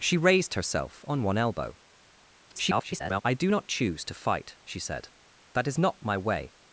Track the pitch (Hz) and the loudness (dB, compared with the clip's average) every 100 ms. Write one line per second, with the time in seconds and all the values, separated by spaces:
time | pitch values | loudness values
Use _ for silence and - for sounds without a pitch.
0 | - 175 175 190 - 104 - 80 67 - | 2 4 6 4 2 -4 -2 -2 -2 -8
1 | - 143 101 101 117 80 60 - - - | -4 0 2 2 2 0 -6 -10 -20 -20
2 | - - - - - - - 214 - 180 | -20 -20 -20 -20 -20 -4 0 0 -2 -6
3 | 90 95 120 127 185 208 - - 110 78 | -2 0 0 2 2 2 0 0 0 0
4 | - - - 87 - - - 92 - 73 | -8 -4 -2 -2 -4 -20 -12 -10 -8 -8
5 | - - - - - 123 131 139 185 - | -10 -20 -20 -20 -4 -2 0 2 0 0
6 | 107 98 101 90 64 - - | -2 0 0 -2 -4 -16 -20